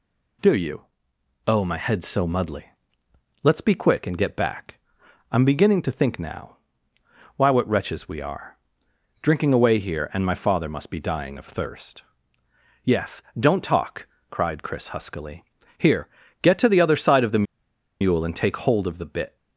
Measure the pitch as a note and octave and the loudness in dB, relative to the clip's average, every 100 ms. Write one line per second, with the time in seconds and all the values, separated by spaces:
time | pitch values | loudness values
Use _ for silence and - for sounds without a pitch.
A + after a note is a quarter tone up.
0 | _ _ _ _ G3 A#2+ D#2+ - _ _ | _ _ _ _ 2 2 -2 -8 _ _
1 | _ _ _ _ - A2 F#2 D#2+ - G2+ | _ _ _ _ 0 0 0 -4 -2 -4
2 | - G#2 E2+ F2+ D#2+ C#2+ - _ _ _ | -2 -2 -2 -2 -4 -8 -14 _ _ _
3 | _ _ _ _ D3 D#3+ - G3 - G2+ | _ _ _ _ 0 2 0 2 2 0
4 | - F2 F#2 - D#2 - - _ _ _ | -2 -4 -4 -2 -4 -4 -18 _ _ _
5 | _ _ _ B2 C3 C#3+ G#3 G3 C#3+ - | _ _ _ 2 2 4 4 2 -2 -2
6 | E3+ - E2+ - - _ _ _ _ _ | -2 -2 -10 -10 -16 _ _ _ _ _
7 | _ _ - - C#3 B2+ - G#2 - D#2 | _ _ -20 0 2 4 2 -2 -2 -10
8 | - D#2 C#2+ C#2+ - _ _ _ _ _ | -8 -8 -8 -10 -14 _ _ _ _ _
9 | _ _ - D#3 D3+ B2+ A#2 A2 F#2+ D#2+ | _ _ 0 2 4 4 4 4 0 -4
10 | D2 F#2+ F#2+ F2+ G#2+ F#2 D#2 D2 - E2 | -4 -2 -2 0 0 0 -2 -8 -8 -8
11 | E2 D#2 C2+ C#2 - - D#2 - - - | -6 -6 -8 -14 -12 -8 -8 -10 -20 -20
12 | _ _ _ _ _ _ _ _ - A2 | _ _ _ _ _ _ _ _ 0 0
13 | - - _ B2 B2+ F#3+ - A2+ - - | -2 -14 _ 0 2 2 0 -2 -2 -14
14 | - _ _ - E2+ D#2 - - - - | -20 _ _ -4 -4 -4 -10 -12 -10 -10
15 | - - D2+ D2 _ _ _ _ E3 F#2+ | -10 -12 -12 -14 _ _ _ _ 2 2
16 | - _ _ _ D#3+ F#3 A#3+ F#3+ E3+ D3+ | -4 _ _ _ 2 4 4 4 4 2
17 | - C3+ A#2 G#2+ G#2 _ _ _ _ _ | 4 4 4 0 0 _ _ _ _ _
18 | F#2+ E2+ E2 E2 G#2 - - A2 F#2 E2 | 0 2 0 -2 -2 0 0 0 -2 -6
19 | E2 E2+ D2+ _ _ | -10 -8 -8 _ _